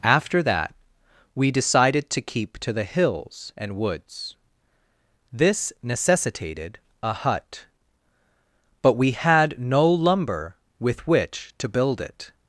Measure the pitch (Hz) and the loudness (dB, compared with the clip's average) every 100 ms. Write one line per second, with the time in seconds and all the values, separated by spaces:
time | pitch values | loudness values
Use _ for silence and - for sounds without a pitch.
0 | 110 143 - 175 143 87 78 _ _ _ | 4 2 2 0 2 0 -4 _ _ _
1 | _ _ _ - 135 131 - 139 131 143 | _ _ _ -2 0 0 2 4 4 2
2 | 143 - - 117 104 - - 110 101 175 | -4 -8 -4 -6 -6 -8 -6 -4 -4 0
3 | 170 82 - - - - 104 98 107 82 | 0 0 -10 -18 -18 -12 -8 -4 -4 -4
4 | _ - - - _ _ _ _ _ _ | _ -16 -16 -16 _ _ _ _ _ _
5 | _ _ _ 117 170 202 - - 120 120 | _ _ _ 0 2 2 -8 -8 -6 -2
6 | - 180 - - 82 80 82 - _ _ | 2 2 0 -6 -10 -8 -12 -14 _ _
7 | 113 110 143 104 _ - - _ _ _ | -6 -2 -2 -2 _ -20 -20 _ _ _
8 | _ _ _ _ _ _ _ _ 135 120 | _ _ _ _ _ _ _ _ 2 4
9 | 131 - 165 160 156 - 123 135 160 175 | 0 2 4 4 4 -2 0 2 4 4
10 | 170 190 143 82 80 - _ _ 117 117 | 2 2 -2 -4 -8 -14 _ _ -4 -4
11 | - 156 82 - - _ 120 123 135 117 | 2 2 2 -8 -16 _ -4 -2 0 -2
12 | 78 _ - _ | -8 _ -20 _